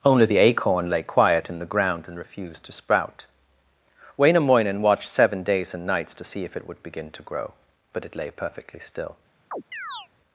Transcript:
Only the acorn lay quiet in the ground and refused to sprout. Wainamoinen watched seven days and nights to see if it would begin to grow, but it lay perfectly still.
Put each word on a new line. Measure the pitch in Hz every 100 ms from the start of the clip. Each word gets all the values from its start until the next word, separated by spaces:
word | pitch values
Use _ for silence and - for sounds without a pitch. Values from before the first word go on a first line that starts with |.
Only | 143 131
the | 107 98
acorn | 110 123 107 90 87
lay | 85
quiet | 82 - 104 85 -
in | 85
the | 85
ground | 104 95 85 80
and | 85
refused | - - 90 82
to | -
sprout. | - _ 101 80 - - _ _ _ _ _ _ _ - -
Wainamoinen | 143 175 139 123 104 98
watched | 107 101 -
seven | - 113 98
days | 92 98 90
and | 87
nights | 87 90 80
to | -
see | 90 101
if | 87 -
it | 82
would | 82
begin | 85 80 78
to | -
grow, | 76 73 53 _ _ _ _
but | -
it | 82
lay | - 76
perfectly | - 87 - - 82
still. | - - 82 - _ _ _ - - 960 1077 988 - _ _